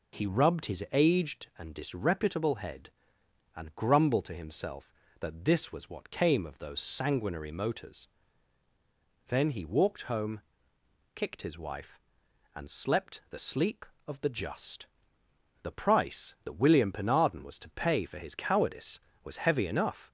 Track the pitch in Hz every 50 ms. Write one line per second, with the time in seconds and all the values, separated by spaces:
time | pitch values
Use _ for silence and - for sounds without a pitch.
0 | _ _ - - 104 101 92 113 139 165 175 160 - - 98 87 - - - 139
1 | 151 160 175 180 170 147 - _ - _ _ - 85 80 76 - - - - 87
2 | 101 151 196 - - 196 - 160 156 156 135 98 98 85 69 65 - - _ _
3 | _ _ _ _ _ _ _ _ _ _ _ 85 82 78 _ - 110 113 139 151
4 | 160 151 123 101 - - 85 85 82 78 - - - 82 69 71 - _ _ _
5 | _ _ _ _ - 80 78 82 87 156 170 165 - - - 73 - - 85 76
6 | - - - - 175 175 147 110 87 76 - - 80 73 71 71 - - - -
7 | 127 143 143 127 110 101 85 80 76 76 78 87 101 113 117 - - - - -
8 | - _ _ _ _ _ _ _ _ _ _ _ _ _ _ _ _ _ _ _
9 | _ _ _ _ _ - 123 131 147 156 127 107 82 73 92 139 185 202 - -
10 | - - 123 110 107 107 110 107 _ _ _ _ _ _ _ _ _ _ _ _
11 | _ _ _ - 214 - - - - 87 82 85 80 76 69 71 - - - _
12 | _ _ _ _ _ _ _ _ _ _ _ 73 71 69 - - - 131 147 190
13 | - - - - _ _ - 62 - - - 131 160 214 - _ - - _ _
14 | _ - 139 - - 143 120 - 90 73 67 - - - - - - _ _ _
15 | _ _ _ _ _ _ _ _ _ _ _ _ - 87 - - - 196 214 180
16 | 90 - - - - - - _ _ - 69 82 120 151 165 143 110 101 - -
17 | 95 107 127 151 165 135 - 69 69 69 - - - - _ - - 170 160 117
18 | 85 - - 78 - 78 - - - - 185 214 156 - - - - - - -
19 | _ _ _ _ _ - - - - 165 160 135 98 82 92 143 196 143 - -
20 | - -